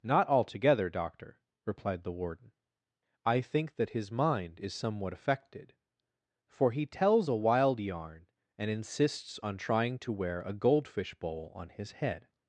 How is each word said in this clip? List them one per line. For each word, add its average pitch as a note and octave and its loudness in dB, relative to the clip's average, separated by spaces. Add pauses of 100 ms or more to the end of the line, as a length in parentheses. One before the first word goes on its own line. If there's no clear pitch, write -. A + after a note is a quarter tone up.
"Not D3+ 2
altogether, A#2+ 4
Doctor," E2+ -6 (260)
replied F#2+ -4
the F2+ -6
warden. F2 -8 (720)
"I A#2+ 2
think D#3 -4
that A2+ -2
his G#2+ -4
mind A2+ -2
is G2 -6
somewhat G#2 -4
affected, - -4 (720)
for B2+ 2
he C#3+ -4
tells G3+ 2
a B2 2
wild A#2+ 4
yarn E2+ -8 (280)
and G#2+ -4
insists - -2
on G2+ -4
trying A#2 0
to - -6
wear F2 -2
a G2+ -6
goldfish A#2+ 0
bowl D#2+ -8
on F2 -14
his - -12
head. A2 -6 (220)